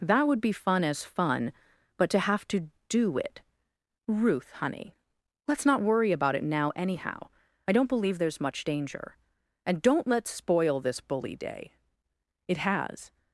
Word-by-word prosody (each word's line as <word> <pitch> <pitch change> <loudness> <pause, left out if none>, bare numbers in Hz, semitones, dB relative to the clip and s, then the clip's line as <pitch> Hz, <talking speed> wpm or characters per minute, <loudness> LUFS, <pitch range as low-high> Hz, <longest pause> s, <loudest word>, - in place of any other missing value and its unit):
That 210 +11 +5
would 280 -6 +3
be 230 - +2
fun 185 -2 +1
as 150 -2 -1
fun, 140 -9 -1 0.4
but 180 - +2
to 205 - +5
have 200 +2 +1
to 185 -6 -2 0.2
do 225 -4 +2
it," 290 - -5 0.7
"Ruth, 220 +1 +1
honey, - - -6 0.5
let's 295 -1 -1
not 275 -4 +6
worry 220 -1 +4
about 140 -4 +2
it - - -4
now, 150 -1 +1
anyhow. 180 -1 -5 0.4
I 190 - +4
don't 255 +2 +5
believe 195 -8 0
there's 160 -3 -1
much 140 +2 -4
danger. 145 -4 -5 0.5
And 180 -3 0
don't 265 - +4
let's 240 -2 +1
spoil 165 -6 +2
this 125 -1 -2
bully 130 -3 -6
day." - - -10 0.7
"It - - +1
has - - -2
185 Hz, 160 wpm, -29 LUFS, 150-225 Hz, 0.7 s, not